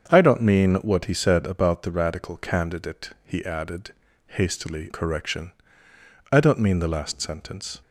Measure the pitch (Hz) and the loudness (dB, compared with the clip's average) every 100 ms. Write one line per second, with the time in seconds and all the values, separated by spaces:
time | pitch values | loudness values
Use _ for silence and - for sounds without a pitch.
0 | - 175 170 120 110 98 95 92 104 92 | 6 6 8 4 4 6 4 2 2 0
1 | - 87 - 87 71 92 90 85 95 87 | 0 -2 2 2 0 0 0 0 -4 -2
2 | 85 82 - 85 - 90 85 85 82 - | -2 -4 -12 -14 -4 -2 -2 -6 -10 -14
3 | - - _ 90 - 80 82 87 - _ | -18 -20 _ -8 -6 -8 -8 -10 -14 _
4 | _ _ _ - 90 - - 78 78 - | _ _ _ -2 -2 -2 -10 -10 -12 -6
5 | 85 78 - - 82 _ _ _ _ _ | -4 -4 -6 -10 -10 _ _ _ _ _
6 | - _ _ 139 151 120 104 90 82 80 | -20 _ _ 4 4 2 2 2 0 -4
7 | 73 - - 80 - 95 - - _ | -6 -10 -10 -10 -12 -14 -14 -16 _